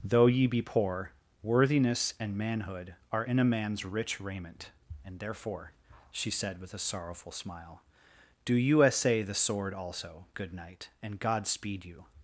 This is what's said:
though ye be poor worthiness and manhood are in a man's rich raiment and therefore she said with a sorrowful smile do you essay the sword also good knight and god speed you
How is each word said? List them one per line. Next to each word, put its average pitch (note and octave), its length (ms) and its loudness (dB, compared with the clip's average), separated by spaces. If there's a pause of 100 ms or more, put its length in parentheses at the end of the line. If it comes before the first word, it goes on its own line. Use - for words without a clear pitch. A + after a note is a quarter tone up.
though A#2+ 220 8
ye B2+ 220 6
be A#2+ 140 2
poor F#2+ 500 0 (320)
worthiness B2+ 760 4
and G#2 180 -4
manhood G2 580 -4 (160)
are A2 120 0
in B2 180 2
a B2+ 40 6
man's G#2+ 400 2
rich G#2 360 -4
raiment F#2+ 500 -10 (360)
and F#2 140 -12
therefore G2+ 540 -8 (380)
she - 180 -6
said F#2+ 300 -4
with F#2 140 -12
a G2+ 40 -10
sorrowful F2 540 -8
smile E2 500 -12 (640)
do B2 100 2
you C#3+ 280 6
essay A#2+ 380 4
the G2 120 -4
sword G2 400 -2
also F2+ 600 -10
good F#2 200 -8
knight F2+ 360 -14 (120)
and G#2 180 -8
god A2 260 0
speed G2 380 -6
you F2 220 -16 (180)